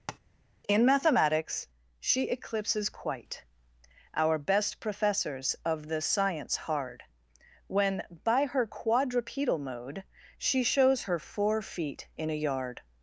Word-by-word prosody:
In 205 +3 +5
mathematics 255 - +3 0.3
she 260 - +2
eclipses 215 -3 -1
quite - - -7 0.7
Our 160 0 +3
best 195 +8 +1
professors 205 - 0
of 160 -2 -2
the 155 -1 -1
science 185 - +1
hard, 145 -5 -4 0.6
When, 195 0 +1 0.2
by 260 +5 +3
her 255 -2 +1
quadrupedal 245 - 0
mode, 135 +6 -7 0.3
she 260 -1 +2
shows 265 0 +4
Her 180 -3 -1
four 210 +6 -1
feet 165 -8 -6
in 155 0 -3
a 155 -1 -2
yard. 130 -4 -2
195 Hz, 115 wpm, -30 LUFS, 155-235 Hz, 0.7 s, In